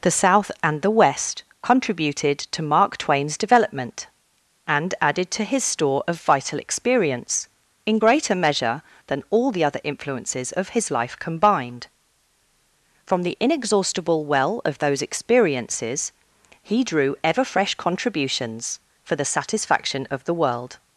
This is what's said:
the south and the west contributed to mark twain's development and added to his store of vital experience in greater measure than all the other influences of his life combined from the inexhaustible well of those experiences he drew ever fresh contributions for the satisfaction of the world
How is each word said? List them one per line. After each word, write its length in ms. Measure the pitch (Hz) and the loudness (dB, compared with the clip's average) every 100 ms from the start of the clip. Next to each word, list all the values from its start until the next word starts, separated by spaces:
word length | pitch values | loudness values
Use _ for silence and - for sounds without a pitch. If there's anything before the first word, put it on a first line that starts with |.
the 80 | 170 | -6
south 400 | - 190 202 202 - | 0 4 4 2 -4
and 180 | 156 151 | -2 0
the 80 | 190 | 0
west 540 | 220 151 135 - - _ _ | 4 4 4 -8 -8 _ _
contributed 760 | - 254 - 170 151 - 147 143 | 2 2 2 -2 -2 0 -2 -2
to 240 | - - | -6 -6
mark 340 | 156 156 202 - | 2 2 2 0
twain's 400 | - 143 147 - | 0 0 0 -4
development 720 | 208 247 - 139 120 - - _ _ _ _ _ | 4 4 4 -4 -8 -12 -18 _ _ _ _ _
and 300 | - 147 175 - | -2 0 0 0
added 300 | 151 147 180 | 0 0 -4
to 120 | - | -4
his 200 | 202 269 | -2 -2
store 400 | - - 147 135 - | -2 0 0 0 -2
of 160 | 170 | -2
vital 340 | - 139 - 147 | 2 2 2 -8
experience 880 | - - 240 254 160 120 - - - _ _ _ | -6 -4 0 2 2 -2 -4 -6 -6 _ _ _
in 140 | - 220 | -2 4
greater 400 | 220 285 - 185 | 4 4 2 2
measure 460 | 156 143 117 131 _ - - | 2 2 -2 -4 _ -20 -6
than 160 | 139 - | -6 0
all 200 | 214 262 | 2 2
the 140 | 185 | 0
other 160 | 147 - | 0 0
influences 680 | - 139 147 131 - 131 127 | -6 -6 -6 -6 -6 -6 -4
of 160 | - 190 | -6 -4
his 240 | - - | -4 -2
life 260 | 127 123 - | -2 -4 -6
combined 680 | - 165 208 180 123 123 - _ _ _ _ _ _ _ _ _ _ _ - | -8 2 4 4 -4 -12 -18 _ _ _ _ _ _ _ _ _ _ _ -2
from 180 | 180 | -2
the 120 | 180 - | -2 0
inexhaustible 840 | 247 320 226 202 185 - 165 160 | 0 0 0 0 0 -4 0 -2
well 380 | 147 139 139 226 | 2 2 2 0
of 140 | - 143 | -4 -2
those 240 | 147 139 | -2 -2
experiences 1080 | - - - 247 190 131 113 - 117 143 - _ _ _ _ _ | -4 -8 2 4 4 0 -4 -6 -6 -6 -8 _ _ _ _ _
he 220 | - 226 | -2 -2
drew 320 | 254 160 139 - | 2 2 2 2
ever 200 | 160 165 | 0 2
fresh 300 | 262 - 196 | 2 0 0
contributions 1040 | - 175 185 240 160 135 - 120 113 - - _ _ | -2 -2 0 -2 -2 -2 -2 -6 -6 -8 -10 _ _
for 140 | - 156 | -4 -2
the 140 | 139 | 0
satisfaction 760 | 151 - 220 - - - 135 135 | -2 -2 -4 0 0 0 -4 -4
of 140 | 135 - | -4 -2
the 80 | |
world 440 | 170 143 120 123 - _ | 0 0 0 -8 -16 _